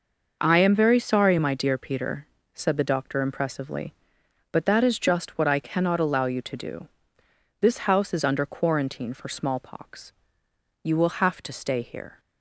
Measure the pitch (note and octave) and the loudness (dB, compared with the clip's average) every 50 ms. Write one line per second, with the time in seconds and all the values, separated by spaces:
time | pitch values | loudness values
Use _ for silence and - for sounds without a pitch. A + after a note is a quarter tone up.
0 | _ _ _ _ _ _ _ _ - D#3+ E3 F3 F#3+ G3 G3+ G3+ A3 A3+ B3 B3 | _ _ _ _ _ _ _ _ 2 4 6 6 6 6 6 4 4 4 4 2
1 | - - - G#3 G3+ G3 F3+ E3 D#3 C#3+ C3+ C3 - C3+ C3 - - - C3+ B2+ | 2 2 2 4 4 4 4 4 2 0 -2 -2 -2 -2 -2 -2 -4 -6 -6 -4
2 | B2+ A2 - D3 - _ _ _ _ _ _ - - E3 D3 C#3+ C#3+ C#3 C3+ C3 | -4 -4 -6 -8 -10 _ _ _ _ _ _ -4 -2 -2 0 0 0 0 0 -2
3 | - _ - C#3 C3+ C3+ - - C#3 C3+ - - C3+ C#3+ C#3+ D3 D3 D#3 _ _ | -4 _ -4 -2 -2 -2 -2 -4 -6 -6 -4 -10 -10 -8 -8 -8 -8 -8 _ _
4 | _ _ _ _ _ _ _ _ _ _ - E3 - - G3+ A3+ A#3+ B3+ A3+ - | _ _ _ _ _ _ _ _ _ _ -2 0 2 4 4 4 4 2 0 0
5 | - F#3 F3 F3 - - - - D#3 D3 C#3+ C#3+ - - - F#3 F#3 F3+ E3+ E3+ | 0 0 0 0 -2 -8 -4 -2 0 2 0 0 -2 -4 -2 -2 0 0 2 0
6 | D#3+ D3 C#3+ C3 C3 B2+ B2+ B2+ - - - B2+ - - - - - - _ _ | 0 0 2 0 0 0 -2 -4 -6 -8 -12 -10 -8 -10 -10 -10 -14 -16 _ _
7 | _ _ _ _ _ _ _ _ _ _ _ _ - A3+ A#3+ - - - F#3+ G3 | _ _ _ _ _ _ _ _ _ _ _ _ 2 2 2 2 0 2 2 2
8 | G3+ - - D#3+ - C#3 C#3 D3 C#3 - - - - E3+ D#3+ D3 C#3 C3+ - - | 2 0 -4 -2 0 0 0 0 -4 -6 -4 -2 0 0 2 0 -2 -4 -6 -8
9 | C3 A2+ C3 - - C3+ - - - C#3 C3 B2+ - - - - - _ - - | -8 -8 -8 -10 -10 -12 -10 -6 -4 -4 -4 -4 -6 -12 -18 -18 -18 _ -20 -20
10 | - - _ _ _ _ _ _ _ _ _ _ _ _ _ _ _ D#3+ D#3+ D#3+ | -20 -20 _ _ _ _ _ _ _ _ _ _ _ _ _ _ _ -2 2 2
11 | E3 E3 - - G3 F3+ - - - - A#2 - - - C3 A#2+ A#2+ - - A2+ | 2 0 2 2 0 0 0 -2 -14 -14 -14 -8 -4 -2 -2 -2 -4 -8 -12 -14
12 | - - - _ _ _ _ _ | -14 -14 -18 _ _ _ _ _